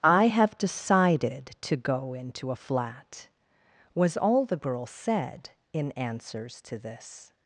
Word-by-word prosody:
I 175 +8 +8
have 220 -2 +4
decided 170 - +2
to 155 - -1
go 130 -1 -3
into 125 +1 -8
a 130 - -3
flat," 125 -2 -6 0.7
was 175 -1 +3
all 245 +7 +4
the 180 - -1
girl 125 -5 -5
said 225 -3 -4 0.2
in 150 -3 -3
answers 115 -2 -8
to 120 - -9
this. 110 +1 -14
135 Hz, 135 wpm, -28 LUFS, 125-180 Hz, 0.7 s, I